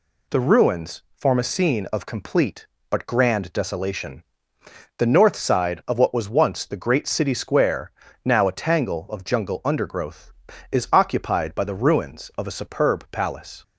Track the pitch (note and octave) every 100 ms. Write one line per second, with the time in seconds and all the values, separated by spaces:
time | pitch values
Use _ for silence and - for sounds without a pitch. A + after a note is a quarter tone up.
0 | _ _ _ C3+ B2+ A#3+ D#3 F2+ E2 -
1 | _ _ C#3 B2+ B2 - F3 A#2 F#2+ G#2
2 | - A2 - F3+ B2+ - - _ _ G#2
3 | - B2 B2 A2 F#2 G#2+ F#2 F#2 F#2+ G2
4 | D#2+ C#2 _ _ _ _ - - - -
5 | A#2+ D3 G#3+ - - F#2+ F2 F2 - A#2
6 | B2+ B2 G2+ B2 D#3+ F#3 - G2 A#2 C3+
7 | - - C#3+ B2+ - C#3 G#2 D2 D2+ _
8 | - _ - A#2 G2 - D#3+ E3 A2 E2+
9 | F#2+ G#2 F#2 A#2+ G2 F#2 C3 B2+ G#2 F2+
10 | D2+ - - - - - - C3 - E3+
11 | F#3+ - - F#2 D#2+ - G2+ G2 C3+ D3+
12 | D2 C#2 - - G2 - G2+ - D3 F#2
13 | - - F2+ D2+ - - _